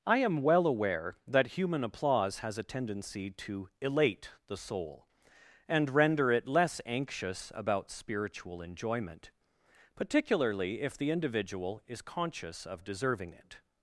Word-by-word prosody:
I 225 +2 +6
am 225 - +3
well 165 +5 +7
aware 105 - +1
that 135 -2 +5
human 175 -7 0
applause 105 -4 +1
has 110 -2 -6
a 110 - -3
tendency 105 -6 -6
to 95 0 -9
elate 135 - +2 0.2
the - - -7
soul, - - -8 0.6
and 155 -3 +3
render 150 -2 +6
it 120 +1 +3
less 170 +4 +3
anxious 115 -7 -4
about - - -1
spiritual 90 -4 -6
enjoyment, 90 0 -6 0.6
particularly 185 - +1
if 140 - -3
the 145 +2 0
individual 105 - -2
is 120 -2 -9
conscious 165 - -6
of 95 -1 -11
deserving 100 -3 -2
it. - - -20
120 Hz, 135 wpm, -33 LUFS, 95-150 Hz, 0.6 s, well